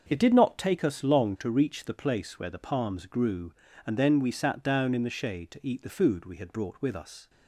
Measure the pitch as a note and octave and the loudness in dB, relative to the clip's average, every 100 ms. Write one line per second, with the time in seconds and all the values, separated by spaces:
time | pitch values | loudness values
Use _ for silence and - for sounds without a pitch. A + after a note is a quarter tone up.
0 | - C#3+ A#3+ B3 A3 - F#3 F3 D#3 - | -4 2 6 6 6 2 -4 0 -2 -2
1 | C3+ D3 A2 G2 A#2+ A#2+ D3+ - - - | 2 4 4 -2 0 2 2 -2 -10 -4
2 | C#3+ A2+ F#2 - F2+ F2 - C3+ A2 F2+ | -2 -2 -4 -10 -10 -10 -4 -4 -2 -6
3 | - A#2+ A#2+ F#2 E2+ _ _ - - A2 | -6 -2 -2 -2 -8 _ _ -14 -6 0
4 | C#3 D3 B2+ - D3 - - C3+ C3 B2 | 4 4 2 -2 -4 -2 -2 0 0 0
5 | A#2+ - B2 F#2 E2+ - C#3 B2 - - | -2 -4 -6 -6 -10 -10 -8 -8 -10 2
6 | F3 F2 F#2 E2+ F2+ A2+ G2 - C3+ F#2+ | 2 2 -8 -14 -10 -6 -6 -4 -6 -6
7 | - - - _ | -12 -20 -20 _